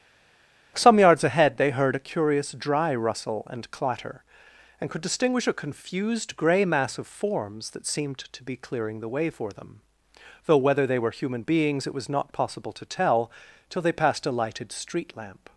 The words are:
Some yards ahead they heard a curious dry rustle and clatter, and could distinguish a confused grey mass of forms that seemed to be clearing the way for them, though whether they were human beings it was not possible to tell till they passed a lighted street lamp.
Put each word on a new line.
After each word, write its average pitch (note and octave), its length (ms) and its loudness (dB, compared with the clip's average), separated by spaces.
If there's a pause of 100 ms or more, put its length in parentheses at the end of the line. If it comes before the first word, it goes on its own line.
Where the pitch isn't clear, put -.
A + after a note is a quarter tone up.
(760)
Some A3 220 10
yards F3 240 8
ahead D3 340 4
they C#3 140 2
heard C3 240 2
a C3+ 60 -4
curious D3 500 -2
dry C#3+ 460 -2
rustle A2+ 520 -4
and A#2 220 -12
clatter, - 540 -6 (560)
and - 100 -6
could E3 120 -8
distinguish B3 440 0
a B3+ 60 0
confused G3+ 800 -6
grey F3 300 2
mass D3 340 0
of A#2+ 80 -12
forms A2 640 -6
that - 160 -12
seemed C#3+ 320 -6 (140)
to - 100 -20
be B2 140 -8
clearing A2 420 -6
the A2+ 100 -10
way D3+ 220 -2
for A2 240 -6
them, - 300 -20 (640)
though D#3 100 8
whether C3+ 300 4
they B2+ 120 2
were A2+ 120 0
human B2+ 320 -6
beings D3+ 440 0
it D3 60 -6
was C3 160 -8
not C#3+ 240 -4
possible A2+ 400 -4
to - 140 -14
tell A#2+ 440 0 (380)
till F3+ 140 -6
they E3 100 2
passed D3 320 0
a D3 60 0
lighted A#2 420 -6
street - 420 -8
lamp. G2+ 420 -16